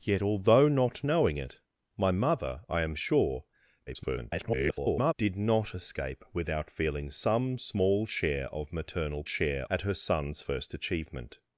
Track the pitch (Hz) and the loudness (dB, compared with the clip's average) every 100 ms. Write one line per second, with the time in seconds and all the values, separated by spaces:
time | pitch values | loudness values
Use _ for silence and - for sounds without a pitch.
0 | - 98 101 104 101 120 147 139 123 - | 2 2 2 2 8 8 8 4 2 0
1 | 143 165 110 71 64 - _ _ _ - | 0 2 2 2 -6 -12 _ _ _ 0
2 | 95 92 131 156 67 64 - 82 80 76 | 2 4 2 0 -2 -6 -4 -2 0 -2
3 | - 147 80 64 - _ _ _ - 64 | 2 2 2 -2 -10 _ _ _ -14 -8
4 | - 64 58 - - 65 71 - 71 76 | -4 -4 -4 -6 -2 -2 0 0 -2 0
5 | 143 - 104 95 107 110 101 90 - - | 0 0 -2 0 2 2 0 -8 -8 -6
6 | 67 65 - 87 82 78 76 - 78 73 | -6 -8 -6 -4 -2 -4 -4 -2 -2 0
7 | 71 - 117 113 131 127 - 101 95 101 | -4 -2 0 2 0 -4 -4 2 4 4
8 | 110 - 82 69 65 76 73 82 - 90 | 0 -2 -2 -2 -4 -6 -6 -6 -4 -4
9 | 76 73 76 - 78 69 65 92 98 95 | -2 -4 -6 -2 0 0 -2 -2 -2 -4
10 | - 82 71 76 - 65 - - - 87 | 0 0 0 -6 -4 -4 -4 -10 -4 -4
11 | 78 65 60 - _ | -4 -10 -12 -18 _